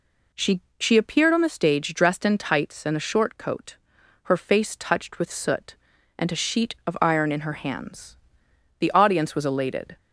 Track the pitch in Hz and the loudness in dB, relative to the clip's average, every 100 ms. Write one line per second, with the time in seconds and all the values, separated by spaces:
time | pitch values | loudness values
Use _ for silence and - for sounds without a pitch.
0 | _ _ _ - - 185 _ _ - 226 | _ _ _ -6 -2 -2 _ _ 4 4
1 | 220 - 320 339 330 - 160 147 - 165 | 4 2 4 4 0 2 2 2 -2 2
2 | 175 190 208 208 - 151 151 - 151 156 | 2 2 -2 -2 0 0 0 -6 -4 -4
3 | - 214 220 - - - - - _ _ | -2 0 -2 -4 -8 -8 -10 -20 _ _
4 | _ _ - 175 - 202 214 - - 170 | _ _ -2 -2 2 0 0 -10 -2 -2
5 | - - 170 - - 135 - - _ _ | -2 -8 -8 -4 -4 -4 -6 -20 _ _
6 | _ - 170 160 - 226 233 - - 170 | _ -6 -4 -2 -4 -2 -4 -6 -8 0
7 | 165 156 151 151 151 151 143 98 - - | 2 2 0 -2 -6 -8 -8 -8 -12 -16
8 | - _ _ _ _ _ _ _ 165 180 | -20 _ _ _ _ _ _ _ 2 4
9 | 208 175 156 151 143 135 135 - - - | 4 4 -2 -2 -2 -2 -2 -6 -10 -20
10 | _ | _